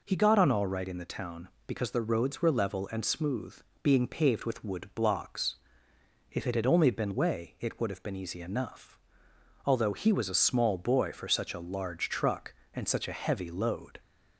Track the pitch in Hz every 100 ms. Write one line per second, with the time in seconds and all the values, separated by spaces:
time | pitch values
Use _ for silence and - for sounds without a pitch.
0 | - 175 208 220 165 107 98 95 92 90
1 | 85 - 90 85 90 _ - 107 123 120
2 | 110 113 135 - 170 127 98 98 98 113
3 | 110 - 151 120 101 - _ _ 143 131
4 | 123 - 151 110 117 - 104 90 - -
5 | 110 98 - - - - _ _ _ _
6 | _ _ _ 131 127 117 117 175 151 110
7 | 104 101 170 98 85 _ 117 - 110 92
8 | 104 95 92 87 85 110 127 - - -
9 | _ _ _ _ _ _ - 127 110 98
10 | 220 170 95 90 - 123 117 95 101 131
11 | 90 - 98 - 101 90 87 95 92 82
12 | - - 139 95 - - _ - 107 120
13 | - 85 - 113 87 87 113 87 - -
14 | _ _ _